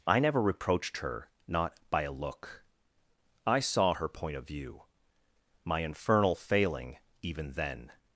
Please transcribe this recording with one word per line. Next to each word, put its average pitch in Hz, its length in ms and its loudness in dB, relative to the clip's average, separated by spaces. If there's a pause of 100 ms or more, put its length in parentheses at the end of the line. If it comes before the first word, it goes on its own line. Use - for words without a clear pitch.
I 98 120 4
never 143 220 2
reproached 95 560 0
her, 58 320 -8 (180)
not 85 260 -2 (160)
by 78 140 0
a 71 80 -4
look. - 520 -10 (840)
I 120 140 4
saw 98 340 2
her 80 140 -2
point 78 280 -6
of 67 120 -8
view. 71 360 -10 (800)
My 82 180 0
infernal 92 540 4
failing, 78 640 0 (240)
even 76 320 -6
then. 65 380 -6 (240)